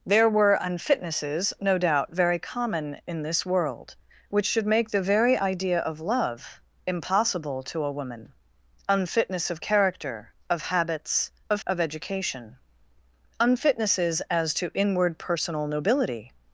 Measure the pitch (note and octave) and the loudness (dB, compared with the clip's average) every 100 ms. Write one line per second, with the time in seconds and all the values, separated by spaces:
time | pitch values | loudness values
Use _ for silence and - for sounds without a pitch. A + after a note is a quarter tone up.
0 | - G#3 A3+ G#3+ G#3 G3+ F3+ F3+ - D4 | 4 4 6 6 4 4 0 -4 0 0
1 | E3+ - D3 D#3 G3 - G3 F#3 E3+ D3 | 2 -4 -2 -2 -2 -2 0 2 4 2
2 | - E3+ F3 F3 - B3 A#3+ E3+ D3+ - | 0 0 2 0 -4 -4 -2 -2 -4 -8
3 | - E3 D3+ E3+ F3+ F#3 D#3 A#2 - - | -8 -6 -2 -4 0 0 0 -4 -14 -20
4 | _ - _ G3+ G3+ A3+ G#3+ A3 A3 G3+ | _ -20 _ -2 0 0 2 0 2 0
5 | F#3 G#3 A#3+ B3+ F#3+ F#3 F#3 F3 D#3+ D#3 | 2 4 4 2 0 0 0 0 0 -4
6 | E3 B3 D3 A#2 - - _ _ - F3 | -2 0 0 -4 -12 -20 _ _ -6 -4
7 | - F#3+ A#3 F3 D3 C3 C3 E3 D3 C#3 | 0 2 2 -2 -4 -6 -6 -4 -4 -4
8 | C3 A#2 - _ _ _ _ _ - G3 | -6 -8 -14 _ _ _ _ _ 0 0
9 | F3+ A#3 - F3+ - D#3+ - G#3 F#3+ - | 2 0 0 -2 -4 -6 0 2 2 0
10 | D3 A2 A2+ _ _ E3+ - F3+ E3 D#3+ | -8 -8 -12 _ _ -4 0 0 0 -4
11 | - - - _ _ G#3 - F3 D#3+ D#3 | -2 -4 -4 _ _ -2 0 -2 -2 -4
12 | - G3 F#3 C3 A2+ B2+ _ _ _ _ | -6 -4 -4 -8 -12 -18 _ _ _ _
13 | _ _ _ _ A#3+ B3 D4+ B3+ G#3 - | _ _ _ _ 2 4 2 2 0 2
14 | E3+ E3 - E3+ D#3+ - F3 G3 G3+ F3+ | 0 0 0 0 0 -2 -2 0 0 2
15 | F3+ E3 - E3+ - D#3 D3 D3+ D3+ C#4 | 2 0 -4 -2 -2 -4 -2 0 2 2
16 | G3 A#2 A#2+ _ _ | 0 -2 -10 _ _